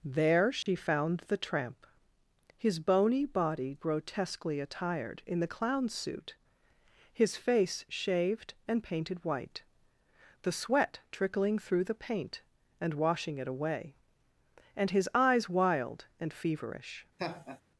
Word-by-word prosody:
There 160 - +5
she 225 -7 0
found 165 0 +1
the 205 - +1
tramp, - - -4 0.7
his 215 -8 +1
bony 200 - +5
body 160 - -1
grotesquely 160 +1 -3
attired 160 +3 -4
in 175 -1 -1
the 170 - +1
clown's 245 +2 -1
suit, 445 - -6 0.8
his 225 -5 +3
face 220 -8 +2
shaved 190 +2 -1
and 230 +1 +1
painted 175 -1 -5
white, 150 -8 -4 0.8
the 180 - 0
sweat 265 - +2
trickling 200 +2 +1
through 180 -2 +1
the 225 - -2
paint 220 - -6 0.4
and 165 -2 -2
washing 160 0 +1
it 130 -1 -6
away, 150 +3 -3 0.8
and 200 -1 +1
his 195 0 +3
eyes 250 -1 +6
wild 180 -7 +2
and 160 -2 -5
feverish. 160 -3 -5
180 Hz, 120 wpm, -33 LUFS, 160-210 Hz, 0.8 s, eyes